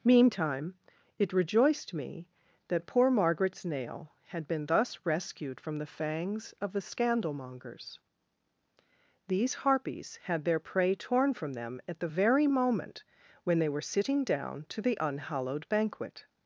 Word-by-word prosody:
Meantime, 190 Hz, -, +5 dB, 0.5 s
it 200 Hz, -4 st, +2 dB
rejoiced 215 Hz, -, +3 dB
me 165 Hz, +3 st, -7 dB, 0.4 s
that 170 Hz, -1 st, -1 dB
poor 255 Hz, +1 st, +5 dB
Margaret's 190 Hz, -3 st, +2 dB
nail 150 Hz, -1 st, -6 dB, 0.2 s
had 165 Hz, -5 st, -6 dB
been 155 Hz, -2 st, -2 dB
thus 165 Hz, +10 st, +2 dB
rescued 155 Hz, -5 st, -3 dB
from 155 Hz, -1 st, -6 dB
the 150 Hz, -, -4 dB
fangs 165 Hz, +9 st, -4 dB
of 200 Hz, -1 st, -4 dB
the 200 Hz, -, 0 dB
scandalmongers. 155 Hz, -, -3 dB, 1.3 s
These 200 Hz, +7 st, +1 dB
harpies 270 Hz, -1 st, 0 dB
had 170 Hz, -4 st, -2 dB
their 165 Hz, 0 st, +2 dB
prey 185 Hz, +3 st, +1 dB
torn 260 Hz, +6 st, +2 dB
from 150 Hz, -, -6 dB
them 120 Hz, +1 st, -7 dB
at 170 Hz, -2 st, -7 dB
the 170 Hz, -, -2 dB
very 220 Hz, -, +4 dB
moment 255 Hz, -4 st, +1 dB, 0.4 s
when 175 Hz, -3 st, +3 dB
they 160 Hz, -2 st, +2 dB
were 145 Hz, 0 st, -3 dB
sitting 275 Hz, -, +1 dB
down 145 Hz, -, -3 dB
to 215 Hz, -, -5 dB
the 240 Hz, -1 st, +1 dB
unhallowed 145 Hz, -1 st, -3 dB
banquet. 215 Hz, 0 st, -2 dB
175 Hz, 140 wpm, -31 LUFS, 155-225 Hz, 1.3 s, Meantime